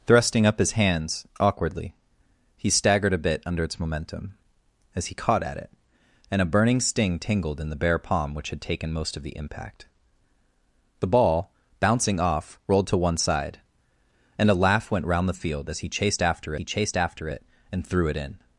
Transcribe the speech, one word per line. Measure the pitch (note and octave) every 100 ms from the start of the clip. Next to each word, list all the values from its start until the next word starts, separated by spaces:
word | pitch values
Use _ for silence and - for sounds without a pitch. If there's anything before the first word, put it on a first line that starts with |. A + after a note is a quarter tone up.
| -
Thrusting | A#2+ - A#2 G#2+
up | G#2+
his | F#2
hands | A2+ G2+ E2 D#2+ - - _
awkwardly, | G2+ - E2 E2+ E2 _ _ _ _ _ _ _
he | G#2
staggered | - A2 G2+ G2
a | F#2
bit | E2+ D2+
under | - E2+
its | D#2+ -
momentum, | E2 D#2 E2 E2 F#2+ - _ _ _ _ _
as | F#2 -
he |
caught | - - G#2+
at | - C#2+
it, | - _ _ _ _ _ _
and | G2
a | F2
burning | G#2 A2 B2+
sting | - - G2+ E2+
tingled | - G#2 D#2 D2
in | D#2
the |
bare | D2 E2+ E2
palm | - F2+ D2
which | D2+ -
had | D2+
taken | - E2+ D#2+
most | D#2+ D#2
of | D2+
the | C#2+ -
impact. | D2+ - - _ - _ _ _ _ _ _ _ _ _ _ _
The | F#2+
ball, | B2 G#2 D#2+ F2 _ _ _
bouncing | G2 A#2+ - F#2+
off, | F2 D#2 - - -
rolled | G2 F#2+
to | F#2+
one | F2 E2
side, | - D2+ D2+ - _ _ _ _ _ _ _ -
and | G#2
a |
laugh | F#2 F#2+ G#2+ -
went | G2
round | D#2 F2 F#2
the |
field | - F2 D2 C#2+
as | D#2
he | -
chased | - G#2 -
after | F2 E2 -
he | D2+
chased | - - G#2 F#2
after | E2+ - D#2
it | - _ _ _
and | F#2+ -
threw | F2+ D#2+
it | D2
in. | C#2 - _